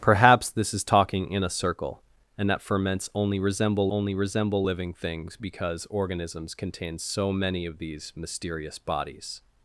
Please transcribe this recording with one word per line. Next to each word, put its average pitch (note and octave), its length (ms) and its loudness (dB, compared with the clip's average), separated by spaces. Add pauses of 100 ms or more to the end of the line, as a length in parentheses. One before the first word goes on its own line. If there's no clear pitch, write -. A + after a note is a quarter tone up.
Perhaps A#2 480 8
this - 240 -2
is G2+ 100 -4
talking F#2+ 480 4
in G2 120 0
a F2+ 60 0
circle, - 520 -4 (340)
and G2+ 140 0
that - 140 0
ferments F#2+ 500 0
only G2+ 260 0
resemble G2+ 500 2
only G2+ 260 0
resemble G2+ 480 0
living F2+ 300 -2
things E2 480 -8
because F2 500 -6
organisms F2 640 -4
contain F2 440 -6
so G2 340 -2
many F#2 340 -2
of D#2+ 120 -8
these D#2 360 -10
mysterious D#2+ 640 -8
bodies. - 640 -6 (240)